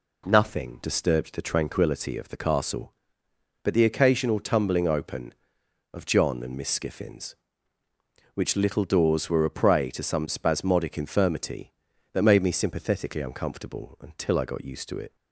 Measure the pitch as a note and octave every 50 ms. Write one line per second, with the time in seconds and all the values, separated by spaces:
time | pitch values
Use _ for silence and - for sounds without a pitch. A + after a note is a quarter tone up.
0 | _ _ _ _ - F#2 G#2 G#2+ G#2+ - - D2+ C2 B1 A#1+ B1 - - - -
1 | - F2+ E2 D#2+ D#2 - - - - - - E2 D#2 D2+ - - F2+ D#2 C#2+ -
2 | - - A#1+ A1+ A1+ - - - - E2 D#2 C#2 C2+ - - A1+ A1+ - _ _
3 | _ _ _ _ _ _ _ _ _ _ _ _ _ G#2+ F2 A#2 A#2 A2 A2+ -
4 | C#3 C3 C3 - - A#2+ A2 G#2 - - A#2+ G#2+ G#2 F#2+ F2+ F2 F2 E2+ D#2 D2
5 | C#2 - - C2 B1 A#1 - _ _ _ _ _ _ _ _ _ _ _ - E2+
6 | - - - G2+ E2 C#2+ B1+ B1 A#1+ B1+ B1+ C2+ C#2 - - - - C2 - -
7 | A1 G#1+ G#1+ G#1+ - - - _ _ _ _ _ _ _ _ _ _ _ _ _
8 | _ _ _ _ _ _ _ - F#2 - - G2+ G2+ G2 - A2 G2 - G2+ F2+
9 | E2 D#2+ D#2 D#2+ - - E2+ D#2+ D#2 D#2 _ - - G#2 F2+ D#2 C#2 C2 - -
10 | D#2 - - D#2 D#2 D2+ - - - E2+ D#2+ - - F#2+ F#2 F2+ E2 D#2 - D#2+
11 | D2 - - G2+ G2 F2+ D#2+ C#2 - - A#1 G1+ G1+ - _ _ _ _ _ _
12 | _ _ _ F#2+ G2 A2 G#2 G2 F#2 F2+ E2+ - - F2+ - E2 - - G2+ -
13 | - - - D#2+ C#2 B1+ - - E2+ C#2+ - - - - A1+ G#1+ G#1+ - - _
14 | - D2 - - - - F#2 D2+ C2 - C2 - - C2+ C2 - - - - G1+
15 | G#1+ G#1 _ _ _ _